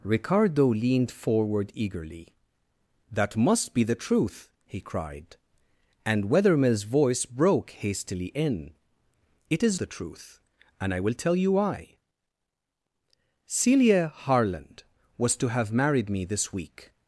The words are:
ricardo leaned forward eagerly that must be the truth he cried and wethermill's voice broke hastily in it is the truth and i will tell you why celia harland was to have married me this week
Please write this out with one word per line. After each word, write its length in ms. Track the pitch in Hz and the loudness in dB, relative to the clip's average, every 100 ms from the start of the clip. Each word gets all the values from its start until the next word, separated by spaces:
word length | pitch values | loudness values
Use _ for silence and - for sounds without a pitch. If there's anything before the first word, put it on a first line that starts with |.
ricardo 680 | 95 110 - 196 220 143 135 | 0 -2 2 2 2 4 2
leaned 380 | 110 123 127 123 | 4 2 2 0
forward 600 | - - 110 107 104 101 | -4 0 0 2 -2 -4
eagerly 540 | - 104 92 80 82 82 _ _ _ _ _ _ _ _ | -4 -6 -6 -12 -14 -18 _ _ _ _ _ _ _ _
that 260 | 107 104 110 | -2 -2 2
must 380 | 123 226 - | 2 2 0
be 80 | 123 | -2
the 160 | 110 117 | 0 -2
truth 500 | - 233 117 - - _ | 0 0 0 -6 -20 _
he 160 | _ 98 | _ -12
cried 560 | - 95 80 73 82 - _ _ _ _ _ _ | -8 -8 -8 -12 -16 -20 _ _ _ _ _ _
and 260 | 107 107 101 | -2 -2 2
wethermill's 540 | 160 202 156 127 110 | 2 4 4 4 2
voice 420 | 104 139 135 127 | 0 0 2 0
broke 460 | - 123 175 147 - | -6 0 2 2 -2
hastily 560 | - 104 98 - 92 90 | -8 -6 -6 -6 -8 -6
in 400 | 139 156 98 71 _ _ _ _ _ _ _ _ | -4 -4 -4 -8 _ _ _ _ _ _ _ _
it 100 | - | 0
is 180 | 233 185 | 0 0
the 100 | 90 | -6
truth 540 | - 85 - - - _ _ _ _ | -8 -12 -12 -20 -20 _ _ _ _
and 140 | 98 | -4
i 60 | 92 | 0
will 140 | 101 | -2
tell 200 | 120 170 | -2 -2
you 180 | 180 190 | 0 2
why 440 | 190 202 120 - _ _ _ _ _ _ _ _ _ _ _ _ _ _ _ _ | 2 0 -4 -12 _ _ _ _ _ _ _ _ _ _ _ _ _ _ _ _
celia 600 | - 240 269 240 190 160 | -2 2 4 6 4 2
harland 680 | - - 127 107 80 - - _ _ _ - | -6 2 2 2 -2 -12 -20 _ _ _ -4
was 180 | 120 - | -2 0
to 120 | 127 | -2
have 240 | 123 107 | -2 0
married 360 | 113 143 139 104 | 0 2 0 0
me 140 | 98 | -4
this 300 | 92 104 - | -4 -4 -4
week 400 | 95 80 - - _ | -6 -10 -16 -20 _